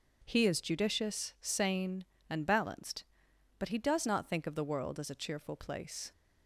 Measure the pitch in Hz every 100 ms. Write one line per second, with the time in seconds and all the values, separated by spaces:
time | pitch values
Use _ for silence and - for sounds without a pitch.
0 | _ _ - 233 220 160 - 160 214 -
1 | 214 - - - - - 196 185 185 185
2 | 185 _ - 160 151 214 143 - - -
3 | - _ _ _ _ _ 190 220 285 320
4 | 247 202 - 165 156 151 147 143 143 147
5 | 147 139 - 147 - 151 - 139 - -
6 | - _ _ _